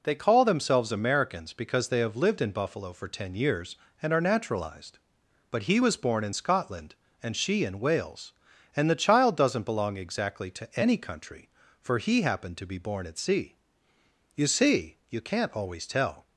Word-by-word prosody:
They 150 - 0
call 235 - +6
themselves 130 - +2
Americans 110 - 0
because 120 +3 -2
they 125 - +1
have 115 -1 -1
lived 205 - +2
in 105 - 0
Buffalo 100 -2 -6
for 95 - -11
ten 95 -1 -9
years 95 -9 -1 0.3
and 155 - -2
are 165 - +4
naturalized; 220 +6 -2 0.5
but - - -3
he 200 +6 +3
was 240 -6 +4
born 115 -4 -1
in 100 -1 -5
Scotland 100 - -2 0.3
and 115 -2 -6
she 195 - +1
in 95 -7 -7
Wales, 150 +6 -2 0.4
and 145 +2 +2
the 165 - +2
child 235 -1 +6
doesn't 130 -6 +2
belong 105 -3 -2
exactly 95 0 -6
to 110 +5 -12
any 235 0 +4
country, - - -14 0.3
for - - -1
he 235 +2 +2
happened 90 - -3
to 95 - -9
be 95 0 -9
born 95 -1 -7
at 80 0 -16
sea. - - -1 0.8
You 145 - +1
see 255 - +3
you - - -5
can't 210 - -2
always 90 -6 -7
tell." - - -2
120 Hz, 180 wpm, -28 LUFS, -, 0.8 s, call